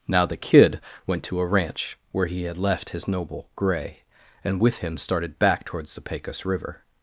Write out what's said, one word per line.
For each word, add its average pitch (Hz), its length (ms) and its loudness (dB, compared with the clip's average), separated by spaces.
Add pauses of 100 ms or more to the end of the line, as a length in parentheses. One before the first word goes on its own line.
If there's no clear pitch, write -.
Now 90 180 4
the 82 120 -6
"Kid" - 420 6 (260)
went 87 200 -2
to 90 140 -4
a 90 60 0
ranch, 90 520 -2 (140)
where 92 160 0
he 90 160 -4
had 85 140 -6
left 95 340 -2
his - 160 -4
noble 92 480 -6
"Gray," 82 480 -2 (400)
and 95 180 -2
with 117 180 2
him 82 180 -4
started 82 420 -2
back 98 260 2
towards 78 300 -8
the - 60 -8
Pecos - 440 -8
river. 92 360 -4 (220)